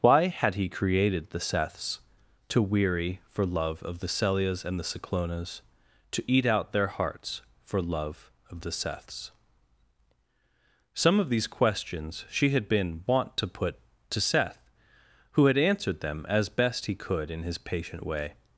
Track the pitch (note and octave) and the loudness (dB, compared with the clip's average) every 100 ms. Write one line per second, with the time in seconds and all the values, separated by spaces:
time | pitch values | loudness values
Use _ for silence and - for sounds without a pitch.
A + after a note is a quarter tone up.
0 | A#2+ C#3+ F3+ - A2+ F#2+ F#2 - F#2+ F#2 | 8 6 4 0 0 0 -2 0 2 4
1 | G#2 F#2 D#2 - - E2+ D#2 - - - | 4 2 -4 -8 -2 -2 -2 -6 -10 -10
2 | _ _ _ _ _ B2 G2+ G#2 G2 F2 | _ _ _ _ _ 0 2 2 2 2
3 | F2 F#2 _ - F#2+ F2 D#2+ D#2+ - F2 | -2 -6 _ -2 0 0 -2 -4 -8 -8
4 | F2+ - G2+ G2 F#2+ F2+ F2+ F2+ - - | -6 -2 0 2 0 -2 -4 -6 -6 -10
5 | - F2+ E2+ E2+ F2 - _ _ _ _ | -4 -4 -2 -4 -8 -12 _ _ _ _
6 | _ - - C3 A#2+ A2 - G#2 G2 - | _ -6 2 2 4 0 0 0 0 -2
7 | F2 - - - _ _ - G2+ E2+ D#2+ | -4 -4 -12 -14 _ _ -4 -2 -2 -2
8 | D2+ D#2 - _ _ F2 E2 - D#2+ D2+ | -4 -8 -18 _ _ -10 -8 -6 -6 -8
9 | - - - _ _ _ _ _ _ _ | -12 -14 -16 _ _ _ _ _ _ _
10 | _ _ _ _ _ _ _ _ _ - | _ _ _ _ _ _ _ _ _ 2
11 | E3 G3+ D#3+ A#2 - - A2+ G2+ - E2+ | 4 4 2 0 -2 2 2 2 -8 -8
12 | D#2 - - - C#3+ C#3 G#2 G#2+ F2+ E2 | -8 -10 -10 0 2 2 2 0 2 -2
13 | F#2 C3 - - F#2+ - F2+ - _ _ | 0 0 0 -4 -6 -2 -4 -4 _ _
14 | _ G#2+ - D#3 G#2 - _ _ _ _ | _ -4 0 0 0 -6 _ _ _ _
15 | _ _ _ - C#3 C3 E3+ G3+ - F2 | _ _ _ 4 6 6 2 2 -2 -4
16 | D2+ D#2 D#2 G#2 G2+ - B2 - - F#2+ | -4 -6 0 0 2 0 0 0 -6 -6
17 | - F2+ D2+ E2 E2+ E2 - F2 - E2+ | -2 -2 -2 -6 -6 -6 -4 -6 -6 -10
18 | D#2+ D2+ D2 - _ | -6 -4 -6 -10 _